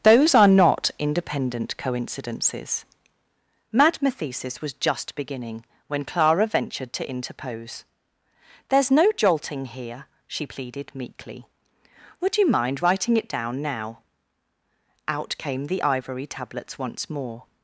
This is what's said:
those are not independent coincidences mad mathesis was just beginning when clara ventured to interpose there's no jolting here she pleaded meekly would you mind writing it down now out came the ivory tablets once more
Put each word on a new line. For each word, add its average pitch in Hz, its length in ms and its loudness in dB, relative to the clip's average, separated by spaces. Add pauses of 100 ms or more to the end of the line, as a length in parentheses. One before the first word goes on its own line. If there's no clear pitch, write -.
those 254 300 8
are 214 140 8
not 190 500 6
independent 139 800 -2
coincidences 120 1080 -6 (840)
mad 294 300 4
mathesis 139 580 -4
was 147 140 -6
just - 400 -2
beginning 123 500 -6 (220)
when - 200 -2
clara 170 420 4
ventured 123 460 -2
to - 140 -6
interpose 123 760 -8 (840)
there's 269 200 4
no 320 220 6
jolting 156 540 0
here 123 420 -12 (180)
she - 220 -8
pleaded 135 500 -10
meekly 117 520 -12 (760)
would 381 160 0
you 415 100 6
mind 139 380 2
writing 190 340 2
it - 140 0
down 123 340 -4
now 113 380 -6 (1040)
out - 300 -6
came 139 300 -6
the 180 140 -4
ivory 131 460 -2
tablets - 500 -10
once 127 320 -8
more 123 360 -8 (180)